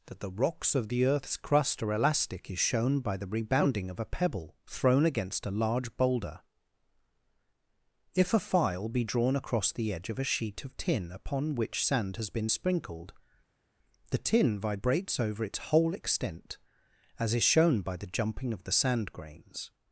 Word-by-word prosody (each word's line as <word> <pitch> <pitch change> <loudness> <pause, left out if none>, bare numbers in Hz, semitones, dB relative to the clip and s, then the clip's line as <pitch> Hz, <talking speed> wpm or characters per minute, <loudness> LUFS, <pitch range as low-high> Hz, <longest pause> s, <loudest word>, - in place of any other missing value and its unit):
That - - -14
the 100 - -7
rocks 135 - +1
of 120 -6 0
the 125 +1 +2
earth's 140 +1 0
crust 145 -1 +2
are 105 -1 -1
elastic 115 - +1
is 95 -2 -6
shown 130 +4 +2
by 100 -6 -3
the 100 +1 -8
rebounding 110 -1 0
of 90 - -11
a 115 - -2
pebble 105 - -3
thrown 130 +4 +3
against 115 - -1
a 100 - -3
large 115 +3 -1
boulder. 125 -3 -1 1.7
If 185 +1 +2
a 225 - +6
file 110 - 0
be 120 +1 -1
drawn 120 +5 +1
across 115 -8 0
the 110 -3 -3
edge 90 +4 -8
of 110 - -5
a 135 - -1
sheet 110 -2 -2
of 130 - -13
tin 90 -7 -2
upon 140 +10 -4
which 115 -4 -1
sand 105 -9 +1
has 110 -3 -4
been 110 -1 -3
sprinkled, 110 - -2 1.0
the - - 0
tin 130 - +3
vibrates 120 - -1
over 110 -1 -2
its 100 - -6
whole 165 +2 +4
extent, 110 - -3 0.6
as 115 0 +1
is 120 - +3
shown 160 - +5
by 90 0 -5
the 90 - -10
jumping 115 +6 -3
of 90 -5 -9
the 95 - -7
sand 120 -6 +3
grains. 80 +1 -12
115 Hz, 175 wpm, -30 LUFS, 100-135 Hz, 1.7 s, a